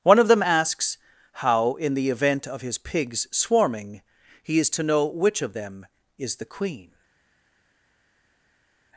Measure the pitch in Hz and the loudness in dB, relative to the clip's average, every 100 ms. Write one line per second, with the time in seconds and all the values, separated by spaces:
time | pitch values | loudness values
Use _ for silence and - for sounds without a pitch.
0 | 175 214 214 226 180 160 160 - - - | 8 6 8 4 4 0 0 -6 -8 -10
1 | _ _ _ - 131 117 117 139 151 135 | _ _ _ -4 2 2 2 0 -2 0
2 | 135 117 143 139 139 127 127 - - 175 | -2 0 0 0 -6 -10 -8 -10 -4 -4
3 | 123 113 - - - 233 175 110 101 104 | -4 -6 -6 -6 0 2 2 -2 -10 -16
4 | _ _ _ - - 160 151 - 156 151 | _ _ _ -18 -2 0 0 -2 0 2
5 | 151 160 202 208 127 107 101 95 92 _ | 0 0 -2 0 -6 -6 -10 -14 -20 _
6 | _ _ 127 - 113 - 196 127 87 _ | _ _ -10 -8 -12 -6 -8 -8 -18 _
7 | _ _ _ _ _ _ _ _ _ _ | _ _ _ _ _ _ _ _ _ _
8 | _ _ _ _ _ _ _ _ _ | _ _ _ _ _ _ _ _ _